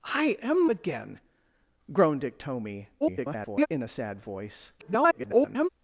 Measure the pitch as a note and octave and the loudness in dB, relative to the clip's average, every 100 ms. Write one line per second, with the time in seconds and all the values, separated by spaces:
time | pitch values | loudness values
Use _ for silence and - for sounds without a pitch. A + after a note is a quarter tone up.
0 | - C#4 D4+ - A#3 E4+ E4+ G#3 F3+ B2+ | -2 2 2 0 0 4 4 2 -2 -6
1 | G#2+ G#2 _ _ _ _ _ _ - D#3+ | -10 -16 _ _ _ _ _ _ -4 4
2 | E3 C#3+ C3 - D3+ B2+ G#2+ G2+ G2+ _ | 4 4 -4 -8 -8 -6 -6 -10 -12 _
3 | D4+ F3+ B2+ G#2+ G#2 G#2+ D4+ C#3+ A#2 - | -2 0 -6 -6 -6 -2 0 -2 -4 -6
4 | A2 G2+ G#2 F#2+ G#2 - - _ - G#3+ | -6 -6 -10 -10 -10 -12 -18 _ -4 4
5 | E4 - A#3 A3+ C#4+ B3+ F4 _ | 4 2 2 2 2 0 -2 _